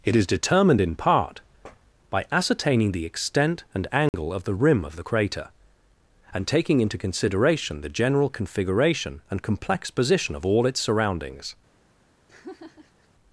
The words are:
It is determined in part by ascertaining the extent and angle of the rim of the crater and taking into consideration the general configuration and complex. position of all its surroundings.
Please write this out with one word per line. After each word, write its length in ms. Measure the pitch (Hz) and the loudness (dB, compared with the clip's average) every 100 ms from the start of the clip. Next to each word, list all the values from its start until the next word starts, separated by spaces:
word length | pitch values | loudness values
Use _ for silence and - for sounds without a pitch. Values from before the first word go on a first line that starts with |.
It 120 | - | 4
is 100 | 113 | 2
determined 560 | 95 95 - 180 196 120 | 4 0 2 4 6 4
in 160 | 87 76 | 2 0
part 460 | 165 156 82 - _ _ - - _ _ _ | 2 2 0 -10 _ _ -20 -20 _ _ _
by 160 | 98 - | -4 0
ascertaining 600 | 165 - - 151 120 107 | -2 0 0 2 2 2
the 140 | 90 82 | -2 -6
extent 580 | - - 143 151 170 - | -8 -2 0 0 -2 -6
and 140 | 98 92 | -6 -2
angle 400 | 131 147 87 78 | 0 0 -2 -6
of 120 | 92 | -6
the 100 | 107 | -4
rim 320 | 95 147 123 76 | 2 4 4 0
of 100 | 78 | -10
the 80 | |
crater 460 | - 113 104 - - _ _ _ _ _ _ _ _ | -2 0 0 -4 -10 _ _ _ _ _ _ _ _
and 120 | - 98 | -6 0
taking 360 | 143 - 143 | -2 2 2
into 160 | 107 92 | 2 -2
consideration 840 | 98 - 107 95 135 160 - 76 | -6 -2 -2 2 2 0 -4 -10
the 80 | 73 | -8
general 400 | 71 123 143 143 | -2 0 2 0
configuration 920 | - 98 - 92 95 156 160 - 69 _ | -2 -4 -2 0 2 2 0 -6 -12 _
and 120 | 98 | -8
complex. 480 | - 101 - - - | -4 -4 -2 -4 -4
position 460 | - 123 - - 73 | -2 2 0 0 -4
of 80 | |
all 220 | 90 107 123 | 2 2 2
its 140 | 131 | -2
surroundings. 760 | - 107 107 87 69 67 - - _ _ _ _ _ _ _ - 339 - 330 - - _ _ _ _ | -2 0 0 -2 -8 -12 -16 -18 _ _ _ _ _ _ _ -20 -20 -18 -20 -20 -20 _ _ _ _